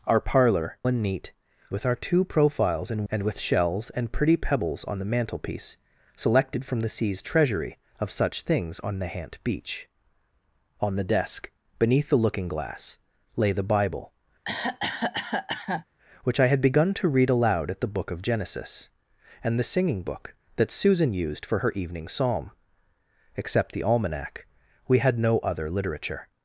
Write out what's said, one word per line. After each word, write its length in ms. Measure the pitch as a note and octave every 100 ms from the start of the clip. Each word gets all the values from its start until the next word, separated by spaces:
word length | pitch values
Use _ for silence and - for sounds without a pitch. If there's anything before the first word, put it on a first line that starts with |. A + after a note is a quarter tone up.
| -
Our 120 | A2
parlor, 580 | - C3+ B2+ F#2 D#2+ - B2+
and 160 | B2
neat, 300 | G#2 F#2+ - _ _ _ _
with 140 | G2
our 100 | B2+
two 280 | B2 - F3+
profiles 680 | F#3 D#3 D3 - G2 D#2+ F2+
in 140 | A2 G#2
and 120 | G#2
with 180 | G2+ -
shells 480 | - G#2+ F2 F#2 -
and 220 | - A#2+
pretty 260 | - D3+ E3
pebbles 460 | - C#3 E2+ C#2+ -
on 140 | G2
the 60 | G2
mantelpiece, 720 | A#2+ A2+ D#2+ - F2 - - _ _ _ -
selected 480 | A#2+ A#2+ C3+ -
from 160 | C3 A#2+
the 100 | A2
sea's 320 | - G#2+ F#2+
treasury 560 | - D#3+ C#3+ F#2+ B1+ - _ _
of 120 | G#2
such 320 | - G2 -
things 360 | - D3+ E2 E2
on 200 | G#2 F#2+
Nahant 380 | F2 F#2 - -
Beach. 460 | B2 C2 - - - _ _ _ _ _ _ _ _ _
On 160 | G#2 G2
the 80 |
desk, 480 | F#2+ G#2 - - - _ _ _
beneath 300 | A2+ C3+ -
the 100 | C3
looking 300 | A2 - F2+
glass, 500 | D#2 B1+ - - - _ _ _ -
lay 160 | G#2
the 120 | F#2+
Bible, 500 | G2 G#2 G2+ D#2+ - _ _ _ - - B3+ - - - A#3+ - - G3+ - - - E3 - _ _ -
which 160 | - A#2+
I 60 | B2+
had 160 | C#3
begun 320 | C3 D3+ F3
to 140 | G3 F3+
read 200 | C3 B2+
aloud 420 | B2 A#2 F2+ D2+
at 120 | F#2+
the 60 | G#2+
book 220 | G#2 -
of 120 | E2+
Genesis, 680 | F2+ A2+ F#2 - - - - _ _ _ _ -
and 160 | A#2+ A#2
the 40 |
singing 400 | B2 F#3 F#3 G2+
book 300 | E2 C#2 - _ _ -
that 160 | A2+
Susan 400 | - G3 F3+ D3
used 320 | F#2 D#2+ D2+
for 140 | - G#2
her 140 | A#2+
evening 360 | G2 E2+ F2 D#2+
psalm. 440 | - B2+ F#2+ C#2 _ _ _ _ _ _ _ _ -
Except 360 | - A#2 -
the 120 | -
almanac, 600 | G2 A#2 F#2 D2 C#2 - - _ _ _ -
we 120 | B2+
had 180 | C3 A#2+
no 200 | A2+ A2+
other 300 | G2 E2 D#2
literature. 580 | F#2 F#2+ D2+ - C#2 - _